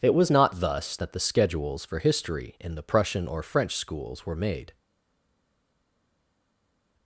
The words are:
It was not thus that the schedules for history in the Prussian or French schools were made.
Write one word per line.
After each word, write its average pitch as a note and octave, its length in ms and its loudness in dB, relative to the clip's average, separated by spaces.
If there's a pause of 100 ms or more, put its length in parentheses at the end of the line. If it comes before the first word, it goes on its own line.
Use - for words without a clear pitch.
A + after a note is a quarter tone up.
It B2 140 4
was F3 160 4
not C#3 320 4
thus D2+ 340 -2
that - 200 -6
the F#2+ 60 -6
schedules D#2+ 640 0
for E2 160 -8
history D#2+ 600 -2
in E2+ 140 -8
the D#2 80 -10
Prussian G2+ 440 0
or D#2+ 140 -4
French - 340 -2
schools B1+ 520 -8
were E2 80 -4
made. E2 380 -4 (2250)